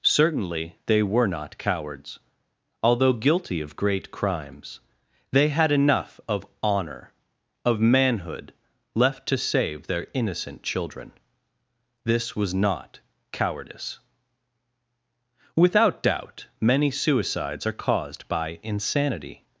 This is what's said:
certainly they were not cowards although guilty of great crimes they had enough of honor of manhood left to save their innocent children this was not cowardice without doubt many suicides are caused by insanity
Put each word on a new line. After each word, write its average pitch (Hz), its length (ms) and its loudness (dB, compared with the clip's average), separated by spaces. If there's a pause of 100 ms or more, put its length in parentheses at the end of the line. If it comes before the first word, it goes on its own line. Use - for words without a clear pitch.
certainly 92 840 0
they 107 180 4
were 107 240 2
not 76 300 -6
cowards 76 600 -6 (640)
although 123 300 4
guilty 117 480 0
of 76 140 -8
great 98 360 -2
crimes 76 680 -4 (520)
they 143 180 4
had 151 220 2
enough 139 560 2
of 104 180 -2 (180)
honor 87 480 -2 (520)
of 117 160 2
manhood 117 720 2 (420)
left 127 320 2
to 135 100 0
save 85 500 -2
their 85 260 -2
innocent 110 500 -4
children 78 500 -6 (880)
this 117 320 -2
was 101 180 -2
not 95 460 -2 (320)
cowardice - 680 -4 (1600)
without 180 460 4
doubt - 460 -4 (120)
many 139 300 2
suicides 87 800 -2
are 110 40 0
caused 82 560 -2
by 82 360 -4
insanity 104 840 -4 (160)